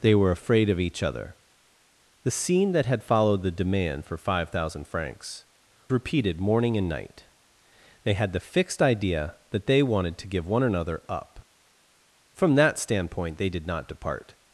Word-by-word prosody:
They 110 Hz, -4 st, +7 dB
were 100 Hz, -3 st, +5 dB
afraid 110 Hz, +4 st, +3 dB
of 100 Hz, -3 st, +2 dB
each 85 Hz, -1 st, -3 dB
other. -, -, -5 dB, 0.9 s
The -, -, 0 dB
scene 185 Hz, +2 st, +2 dB
that 155 Hz, -5 st, +3 dB
had 125 Hz, -4 st, 0 dB
followed 105 Hz, -4 st, +3 dB
the 95 Hz, -, 0 dB
demand 90 Hz, -5 st, -2 dB
for 85 Hz, -, -8 dB
five 85 Hz, 0 st, -1 dB
thousand 80 Hz, -3 st, -5 dB
francs, -, -, -7 dB, 0.4 s
repeated 125 Hz, -, 0 dB
morning 115 Hz, +3 st, +2 dB
and 95 Hz, -4 st, 0 dB
night. 80 Hz, -, -8 dB, 0.8 s
They 105 Hz, -, +1 dB
had 100 Hz, -1 st, -1 dB
the 90 Hz, -, -2 dB
fixed 180 Hz, -, 0 dB
idea 100 Hz, -, +1 dB, 0.2 s
that 105 Hz, -1 st, -3 dB
they 135 Hz, +1 st, +6 dB
wanted 95 Hz, -9 st, 0 dB
to 95 Hz, -, -12 dB
give 95 Hz, -4 st, -3 dB
one 115 Hz, +7 st, +2 dB
another 85 Hz, -8 st, -1 dB
up. -, -, -8 dB, 0.9 s
From 160 Hz, -8 st, +4 dB
that 150 Hz, +2 st, +6 dB
standpoint 85 Hz, -6 st, -3 dB
they 95 Hz, -, 0 dB
did 90 Hz, -3 st, -7 dB
not 85 Hz, -3 st, -5 dB
depart. -, -, -8 dB
100 Hz, 170 wpm, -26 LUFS, 85-115 Hz, 0.9 s, They